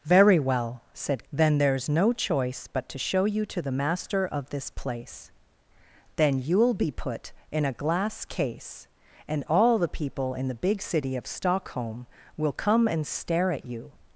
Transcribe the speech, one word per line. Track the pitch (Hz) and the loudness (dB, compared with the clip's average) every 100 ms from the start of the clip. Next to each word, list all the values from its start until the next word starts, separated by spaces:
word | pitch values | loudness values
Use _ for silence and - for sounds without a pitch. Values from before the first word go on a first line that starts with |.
"Very | 147 185 202 175 | 6 6 8 6
well," | 131 127 117 123 _ | 4 0 -2 -6 _
said | - - 135 - | -10 -4 -4 -4
"Then | 139 156 147 | 2 4 4
there's | 143 135 - | 4 2 0
no | 151 208 | 2 2
choice | 240 - 151 127 127 - | 0 -2 0 0 -6 -6
but | 131 - | -6 -6
to | 147 | -8
show | - 185 | -2 0
you | 202 208 214 | 2 0 -2
to | 190 | -4
the | 139 | -2
master | 131 143 175 - 196 190 | -2 0 -2 -2 -2 0
of | 143 135 | -4 -4
this | 143 - | -8 -6
place. | - 135 120 120 - - - _ _ _ - - - _ - | -6 -6 -6 -10 -16 -20 -20 _ _ _ -20 -20 -20 _ 2
Then | 151 135 | 2 2
you'll | 127 185 247 | 2 4 4
be | 202 165 | 2 -2
put | - 135 117 - - - | -2 -6 -6 -10 -18 -6
in | 156 143 | 0 0
a | |
glass | 123 147 175 214 - | 0 -2 0 -2 -6
case, | - - 135 117 - - - _ _ - - | -8 -2 -2 -4 -14 -18 -20 _ _ -20 -4
and | 151 - | -4 2
all | 165 233 226 | 4 4 4
the | 170 | 0
people | - 143 - 131 | 0 -4 -2 -4
in | 127 131 | -2 -4
the | |
big | 117 185 208 | -2 -2 -2
city | - 165 131 127 | 0 -2 0 -4
of | - | -6
Stockholm | - 180 185 - 139 117 113 123 - - - | -4 0 0 -2 -6 -4 -6 -12 -20 -16 -2
will | 151 | -2
come | - 208 226 233 | 0 2 4 4
and | 160 151 | 2 -2
stare | - - 165 185 | -6 -2 0 0
at | 160 123 | -2 -4
you." | 117 135 - - | -8 -10 -18 -20